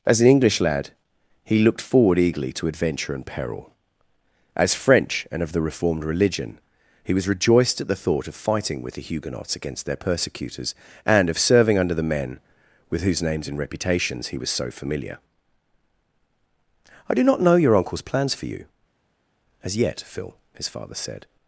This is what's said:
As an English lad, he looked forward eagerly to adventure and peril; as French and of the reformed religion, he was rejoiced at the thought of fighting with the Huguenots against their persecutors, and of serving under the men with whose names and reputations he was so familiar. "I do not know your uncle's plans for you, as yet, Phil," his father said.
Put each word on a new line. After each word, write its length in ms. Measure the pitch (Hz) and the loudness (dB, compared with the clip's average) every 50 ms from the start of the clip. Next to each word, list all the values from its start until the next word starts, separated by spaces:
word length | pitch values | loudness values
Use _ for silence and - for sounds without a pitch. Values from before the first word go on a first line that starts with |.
| _ | _
As 140 | - 120 110 | 2 2 6
an 80 | 117 | 6
English 320 | 123 139 139 127 107 - - | 6 8 8 6 2 2 2
lad, 320 | 90 80 73 71 69 - _ _ _ _ _ _ _ _ _ _ _ | 0 0 0 -2 -6 -8 _ _ _ _ _ _ _ _ _ _ _
he 200 | - 110 110 107 | 0 2 4 4
looked 180 | 113 117 - | 2 2 0
forward 360 | - - - 131 117 95 87 | -8 2 4 4 6 6 4
eagerly 340 | 87 87 87 73 76 67 64 - | 4 2 2 0 -2 -6 -6 -6
to 140 | - - | -4 -6
adventure 460 | 80 76 - 85 82 73 67 - - 71 | -6 -4 -2 -4 -4 -2 -4 -6 -6 -8
and 120 | 65 65 | -8 -10
peril; 500 | - - - 65 60 53 50 - - _ _ _ _ _ _ _ _ _ _ _ _ _ _ _ _ _ | -10 -8 -8 -8 -8 -8 -12 -14 -20 _ _ _ _ _ _ _ _ _ _ _ _ _ _ _ _ _
as 180 | - 87 92 - | 0 0 0 0
French 540 | - - - 131 104 - - - - - - | 0 4 6 6 6 6 0 -6 -8 -8 -8
and 120 | - 82 85 | -6 -6 -4
of 80 | 76 | -2
the 100 | 82 85 | -2 -2
reformed 420 | 80 80 - - 87 85 82 80 76 | -2 -2 -4 -2 -2 -2 -2 -2 -4
religion, 560 | 78 80 87 101 98 - - 67 55 - - _ _ _ _ _ _ _ _ _ | -4 0 2 2 2 0 -4 -8 -10 -12 -18 _ _ _ _ _ _ _ _ _
he 100 | - 95 | -2 -2
was 140 | 95 87 | 0 0
rejoiced 520 | 95 98 90 - 117 117 120 123 - - - | -2 -2 0 4 4 6 6 6 2 -2 -4
at 100 | 151 - | -4 -4
the 140 | 98 - | -4 -4
thought 240 | - 95 80 67 - | -2 -2 -2 -2 -4
of 200 | 82 - - - | -8 -14 -6 -4
fighting 340 | 107 107 107 98 - 76 67 | -2 -2 -2 -2 -4 -6 -6
with 140 | 62 64 | -8 -10
the 100 | - 73 | -12 -12
Huguenots 540 | 73 - 82 78 - 73 62 58 - - - | -10 -8 -8 -6 -6 -8 -10 -10 -8 -8 -8
against 300 | - - 73 64 - - | -8 -8 -10 -8 -8 -6
their 100 | 73 69 | -6 -8
persecutors, 800 | - - 95 87 82 - - _ - 69 60 - - 64 - - _ - - - - _ | -4 -2 -2 -2 -2 -2 -6 _ -10 -10 -10 -8 -8 -8 -10 -10 _ -20 -20 -20 -6 _
and 240 | - 110 101 90 82 | 4 4 4 4 2
of 80 | 82 | 0
serving 440 | - - - 127 120 113 110 104 95 | 0 4 6 6 6 6 6 4 2
under 160 | 90 87 85 | 2 2 0
the 120 | 80 82 80 | 0 0 0
men 300 | 78 73 67 64 65 - _ _ _ _ _ _ _ _ _ _ | -2 -2 -4 -6 -10 -14 _ _ _ _ _ _ _ _ _ _
with 120 | 90 82 | -6 -2
whose 220 | 87 98 85 78 85 | 0 0 0 0 -2
names 240 | 80 78 78 73 71 | -2 -2 -2 -6 -6
and 100 | 71 71 | -6 -6
reputations 720 | 71 - - 76 - 92 90 87 - - 65 60 60 - | -6 -6 -8 -6 -2 -2 0 0 -2 -4 -6 -8 -8 -8
he 100 | - | -8
was 140 | 67 64 - | -8 -6 -4
so 200 | - - 65 62 | -4 -4 -6 -8
familiar. 480 | - - - 69 76 73 58 50 50 - _ _ _ _ _ _ _ _ _ _ _ _ _ _ _ _ _ _ _ _ _ _ _ _ _ _ _ _ _ _ _ _ _ _ - - _ - | -10 -8 -6 -6 -4 -6 -6 -10 -14 -16 _ _ _ _ _ _ _ _ _ _ _ _ _ _ _ _ _ _ _ _ _ _ _ _ _ _ _ _ _ _ _ _ _ _ -20 -20 _ -2
"I 60 | 208 | 0
do 80 | 233 | 4
not 180 | 254 269 262 - | 4 4 4 4
know 160 | 180 175 170 | 4 6 6
your 180 | 175 160 123 110 | 6 6 6 6
uncle's 280 | 98 87 - - - | 6 4 2 -6 -8
plans 320 | - - - 135 139 135 - | -6 -4 -2 -2 -2 -2 -4
for 100 | - - | -6 -6
you, 220 | 60 53 - - _ _ _ _ _ _ _ _ _ _ _ _ _ _ _ _ _ _ _ - | -10 -10 -12 -14 _ _ _ _ _ _ _ _ _ _ _ _ _ _ _ _ _ _ _ -10
as 120 | 95 98 | -6 -2
yet, 260 | 110 120 85 - - | 0 -2 -2 -2 -8
Phil," 360 | - - - 95 95 92 - _ _ _ _ | -14 -12 -12 -12 -12 -12 -16 _ _ _ _
his 140 | - - | -12 -12
father 280 | - - - - 50 - | -10 -10 -12 -14 -12 -12
said. 300 | - - - 53 50 - _ _ _ _ | -10 -10 -10 -12 -14 -18 _ _ _ _